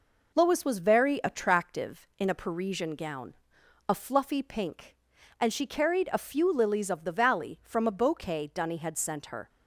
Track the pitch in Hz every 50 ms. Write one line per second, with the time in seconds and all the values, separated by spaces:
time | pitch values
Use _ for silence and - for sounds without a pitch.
0 | _ _ _ _ _ _ _ - 339 349 359 - - 285 240 190 170 202 214 233
1 | 262 285 285 - - 185 - - - 208 180 175 - _ - 143 120 107 - -
2 | - _ _ _ 196 190 175 - - 196 165 175 185 196 190 165 180 160 156 135
3 | 165 151 143 135 120 87 - _ _ _ _ _ _ _ _ _ _ - 196 -
4 | - - 254 277 262 - 294 277 269 _ - 220 196 160 - - - - _ _
5 | _ _ _ _ - - _ _ 233 233 - - 285 - - - 302 330 349 381
6 | 359 - - 214 - - - 277 339 381 349 254 226 208 208 214 208 185 180 160
7 | 160 180 165 196 233 254 240 180 123 - - _ _ - - 226 226 226 196 180
8 | 233 285 330 - - 196 165 156 151 147 _ 180 165 165 165 160 156 165 156 -
9 | - - 156 147 - - - 113 - _ _ _ _